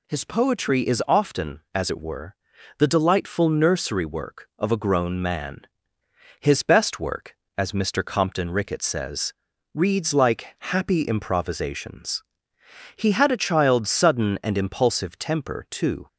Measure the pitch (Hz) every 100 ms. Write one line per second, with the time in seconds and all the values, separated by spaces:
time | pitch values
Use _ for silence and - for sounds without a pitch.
0 | _ 147 - 208 269 247 - 135 113 117
1 | - 180 208 - 78 73 _ 95 92 -
2 | 80 71 80 _ _ _ - _ 147 165
3 | 160 196 - - 165 156 160 180 - 101
4 | 80 80 67 - - _ 104 110 104 90
5 | 87 90 90 85 69 69 - _ _ _
6 | _ _ - _ 147 143 - 175 - -
7 | 76 - - _ _ - 95 98 92 -
8 | - - 95 - 87 90 98 - - 78
9 | 67 71 - _ _ _ _ 147 196 196
10 | 156 143 127 113 - _ - 185 180 175
11 | - 110 - 90 87 82 76 71 - -
12 | - - _ _ _ _ _ - - -
13 | 214 196 285 247 - 165 143 123 107 -
14 | 175 127 104 98 110 98 98 - 123 -
15 | 90 - - 156 - - - - 156 90
16 | -